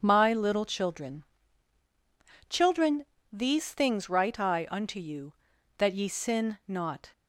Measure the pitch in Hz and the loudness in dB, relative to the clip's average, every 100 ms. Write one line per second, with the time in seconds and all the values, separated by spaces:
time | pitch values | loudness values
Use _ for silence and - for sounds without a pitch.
0 | 202 208 220 226 208 202 - - 185 165 | 6 6 6 4 0 0 -2 -2 -4 -4
1 | 135 147 - _ _ _ _ _ _ _ | -10 -10 -16 _ _ _ _ _ _ _
2 | _ _ _ - _ - 359 330 311 294 | _ _ _ -20 _ 2 2 4 2 2
3 | 285 _ _ 202 254 302 - - 277 214 | -4 _ _ -4 0 0 -2 -2 0 0
4 | - 185 196 226 190 170 160 190 214 208 | 0 0 0 0 0 0 -2 -6 -6 -8
5 | 160 147 143 _ _ _ _ - 202 190 | -8 -10 -12 _ _ _ _ 0 0 0
6 | 202 - - 226 226 208 - 185 165 139 | -4 -4 -2 -2 -2 -6 -8 -4 -4 -8
7 | - _ | -16 _